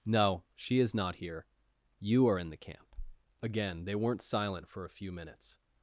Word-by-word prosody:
"No, 105 -5 +4
she 125 +1 +1
is 120 -4 +4
not 90 -5 0
here. 85 -2 -9 0.5
You 120 +5 +6
are 95 - +4
in 85 -2 -6
the 75 - -12
camp." - - -17 0.5
Again, 105 -6 -2
they 100 +2 -3
weren't 115 0 0
silent 100 -6 -1
for 90 +2 -10
a - - -11
few 95 -2 -10
minutes. 85 -3 -12
100 Hz, 185 wpm, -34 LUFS, 85-110 Hz, 0.5 s, You